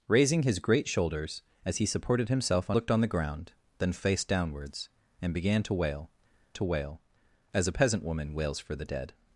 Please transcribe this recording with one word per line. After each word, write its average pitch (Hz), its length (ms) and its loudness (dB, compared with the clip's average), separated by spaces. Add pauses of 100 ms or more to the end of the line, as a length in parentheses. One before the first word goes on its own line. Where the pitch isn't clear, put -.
Raising 139 360 6
his 110 160 2
great 131 280 2
shoulders, 78 540 -2 (240)
as 92 120 -2
he 107 80 0
supported 120 440 -2
himself 117 400 0
on 110 80 2
looked 113 200 0
on 113 100 4
the 113 60 2
ground, 80 460 -4 (260)
then 90 160 0
face 98 300 0
downwards, 73 640 -4 (320)
and 87 140 -2
began 101 300 2
to 107 100 -2
wail 78 360 -2 (440)
to 104 100 -2
wail, 76 360 -2 (520)
as 92 140 2
a 90 60 -2
peasant 120 300 2
woman 76 300 -2
wails 76 260 -2
for - 160 -8
the 71 100 -8
dead. 65 280 -6 (240)